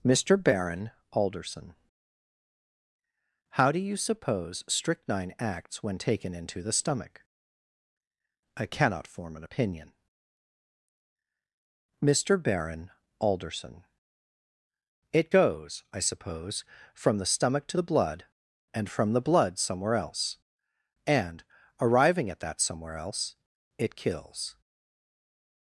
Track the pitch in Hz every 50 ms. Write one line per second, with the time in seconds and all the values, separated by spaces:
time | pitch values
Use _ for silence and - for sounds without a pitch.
0 | - 123 127 - - - 190 196 180 139 110 92 90 87 85 90 104 110 _ _
1 | _ _ - 113 104 95 98 87 82 - - - - - - _ _ _ _ _
2 | _ _ _ _ _ _ _ _ _ _ _ _ _ _ _ _ _ _ _ _
3 | _ _ _ _ _ _ _ _ _ _ - - 131 135 151 180 190 196 208 190
4 | - - 220 - - - 110 92 85 82 90 - - - - - - - 165 _
5 | _ - 107 95 92 90 - - 123 110 90 85 - - - - - 107 95 90
6 | - 135 113 98 - 92 87 87 85 - - 92 87 107 113 - - 165 143 117
7 | - - _ - _ _ _ _ _ _ _ _ _ _ _ _ _ _ _ _
8 | _ _ _ _ _ _ _ _ _ _ _ - 107 - - - 151 120 95 78
9 | - - - - 87 82 78 78 80 - - - 123 98 87 78 78 - _ _
10 | _ _ _ _ _ _ _ _ _ _ _ _ _ _ _ _ _ _ _ _
11 | _ _ _ _ _ _ _ _ _ _ _ _ _ _ _ _ _ _ _ _
12 | - 143 143 - - - 196 185 147 127 98 87 78 80 80 80 85 95 - _
13 | _ _ _ _ 113 107 95 87 87 80 - - - 60 58 87 _ _ _ _
14 | _ _ _ _ _ _ _ _ _ _ _ _ _ _ _ _ _ _ _ _
15 | _ _ - 156 160 _ - 190 175 120 80 78 76 76 - - _ _ - 101
16 | - - - - - 98 85 80 82 98 - - - _ - - - - _ -
17 | - 135 110 101 92 - - - 151 123 131 143 - - - 175 175 - 165 135
18 | 95 78 78 87 - _ _ _ _ _ _ _ _ _ - 113 104 95 - -
19 | 113 104 113 123 123 151 165 175 123 92 87 - - - 95 90 98 107 117 110
20 | 85 76 - - - - - _ _ _ _ _ _ _ _ _ _ _ _ _
21 | _ - 151 131 95 85 82 82 - _ _ _ _ _ _ _ 135 117 120 123
22 | 135 165 180 180 135 98 82 _ - 80 78 - - - 87 80 80 80 80 80
23 | 80 95 - - - - - _ _ _ _ _ _ _ _ - 113 107 - -
24 | - 110 87 - - - - - - - - _ _ _ _ _ _ _ _ _
25 | _ _ _ _ _ _ _ _ _ _ _ _ _